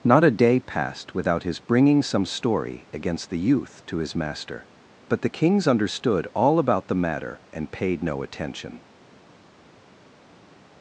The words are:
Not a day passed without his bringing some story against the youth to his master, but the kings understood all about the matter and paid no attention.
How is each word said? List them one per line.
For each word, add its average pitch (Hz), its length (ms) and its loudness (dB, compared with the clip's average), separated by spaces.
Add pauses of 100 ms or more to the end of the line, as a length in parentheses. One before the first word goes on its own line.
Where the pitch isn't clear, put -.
Not 131 200 6
a 160 80 6
day 120 280 4
passed - 540 -6
without 85 300 0
his 85 160 -4
bringing 139 420 4
some 101 240 -2
story 69 680 -4
against 82 380 -6
the 92 80 -4
youth 107 480 -2
to 92 120 -6
his 78 180 -6
master, 73 520 -6 (400)
but - 140 -2
the 120 80 0
kings 180 400 2
understood 107 680 0
all 135 240 2
about 123 300 0
the 107 80 -2
matter 78 460 -4 (100)
and 78 180 -6
paid 90 320 -4
no 73 200 -4
attention. 67 600 -10 (2000)